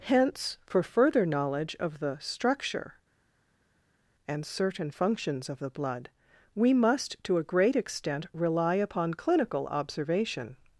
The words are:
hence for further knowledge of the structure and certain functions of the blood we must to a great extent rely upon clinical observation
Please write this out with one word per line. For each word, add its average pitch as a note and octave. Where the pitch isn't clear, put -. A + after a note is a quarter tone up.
hence C4
for -
further A#3+
knowledge C#3+
of D3+
the C#3+
structure -
and D3+
certain F#3
functions E3+
of C#3+
the C#3
blood B2+
we A#3+
must B3
to F#3
a D#3+
great F#3+
extent E3
rely E3
upon F#3
clinical B3
observation D3